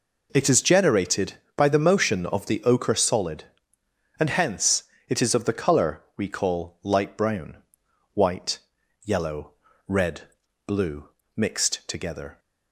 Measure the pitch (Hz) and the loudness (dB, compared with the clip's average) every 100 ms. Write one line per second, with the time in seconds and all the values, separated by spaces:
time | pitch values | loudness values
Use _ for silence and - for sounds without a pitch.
0 | _ _ _ 143 139 123 - 180 180 107 | _ _ _ 0 4 2 4 4 6 2
1 | 90 - 95 - _ - 143 151 160 196 | 0 -2 -4 -8 _ 0 2 4 4 2
2 | - 101 87 98 - 113 120 123 - 110 | 2 -2 -2 -4 -2 0 2 2 2 0
3 | - 120 87 78 - _ _ _ _ _ | 0 0 -2 -8 -16 _ _ _ _ _
4 | _ _ 160 - 160 92 - - _ _ | _ _ -2 0 -2 -2 -2 -2 _ _
5 | _ 127 123 120 - - - 160 82 73 | _ -2 2 2 0 -2 2 2 2 -4
6 | _ - 98 - 95 87 87 _ 101 98 | _ -10 -8 -2 -2 -2 -8 _ 0 0
7 | 101 - 107 104 71 - _ _ _ _ | 0 -4 -4 -4 -10 -20 _ _ _ _
8 | _ - 92 92 - - _ _ _ _ | _ 0 0 0 -8 -10 _ _ _ _
9 | 101 95 80 76 71 _ _ _ - 98 | -4 -2 -2 -6 -12 _ _ _ -4 0
10 | 87 76 - _ _ _ - 101 90 73 | 0 -4 -20 _ _ _ -6 -2 -2 -6
11 | - _ _ - 107 - - - - 85 | -16 _ _ -4 -4 -2 -4 -6 -10 -10
12 | 87 76 71 - _ _ _ | -10 -10 -14 -16 _ _ _